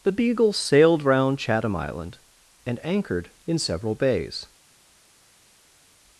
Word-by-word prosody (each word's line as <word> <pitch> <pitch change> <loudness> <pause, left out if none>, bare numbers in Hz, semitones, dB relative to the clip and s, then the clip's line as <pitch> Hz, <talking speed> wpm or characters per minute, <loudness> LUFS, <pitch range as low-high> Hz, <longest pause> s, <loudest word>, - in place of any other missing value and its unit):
The 195 - +2
Beagle 235 +1 +2
sailed 160 -4 +5
round 135 0 +2
Chatham 110 -5 -2
Island, 85 - -9 0.5
and 120 -1 -7
anchored 155 - -4 0.2
in 165 -1 -2
several 115 -7 -3
bays. 135 +3 -2
140 Hz, 105 wpm, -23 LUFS, 120-180 Hz, 0.5 s, sailed